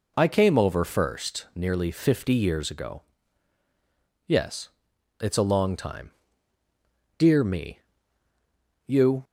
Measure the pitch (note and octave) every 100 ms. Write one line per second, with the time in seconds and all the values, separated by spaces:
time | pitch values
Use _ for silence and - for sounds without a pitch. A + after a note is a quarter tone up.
0 | _ - E3 - G#3 C#3 G2 E2+ E2+ -
1 | D2 A1+ - - - F2+ F#2 F#2 F2 -
2 | - - - B2+ G2 D#2+ C#2+ D2 B1 -
3 | _ _ _ _ _ _ _ _ _ _
4 | _ _ - C3+ D2 - - _ _ _
5 | _ _ A2 - G2+ G2 F#2+ F#2 - -
6 | - _ _ _ _ _ _ _ _ _
7 | _ _ D#3+ D3+ A2 F2+ C#2 - _ _
8 | _ _ _ _ _ _ _ _ - C3+
9 | C3 C3+ C3